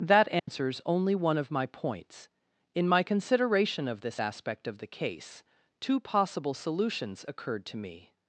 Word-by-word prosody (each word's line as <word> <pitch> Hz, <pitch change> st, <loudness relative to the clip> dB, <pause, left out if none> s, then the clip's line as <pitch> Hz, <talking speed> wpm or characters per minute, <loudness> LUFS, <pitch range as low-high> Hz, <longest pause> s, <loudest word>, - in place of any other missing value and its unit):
"That 200 Hz, +3 st, +8 dB
answers 135 Hz, -6 st, -2 dB
only 185 Hz, +3 st, +2 dB
one 165 Hz, -5 st, +2 dB
of 145 Hz, -2 st, -2 dB
my 130 Hz, -3 st, 0 dB
points. -, -, -8 dB, 0.5 s
In 175 Hz, +2 st, +2 dB
my 180 Hz, 0 st, +7 dB
consideration 205 Hz, -, +3 dB
of 115 Hz, -4 st, -4 dB
this 120 Hz, +2 st, -5 dB
aspect 105 Hz, -1 st, -4 dB
of -, -, -6 dB
the -, -, -11 dB
case, -, -, -7 dB, 0.4 s
two 265 Hz, +1 st, +1 dB
possible 190 Hz, -, 0 dB
solutions 160 Hz, -, -3 dB
occurred 105 Hz, -4 st, -6 dB
to -, -, -8 dB
me. 90 Hz, -5 st, -12 dB
170 Hz, 160 wpm, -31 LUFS, 130-200 Hz, 0.5 s, That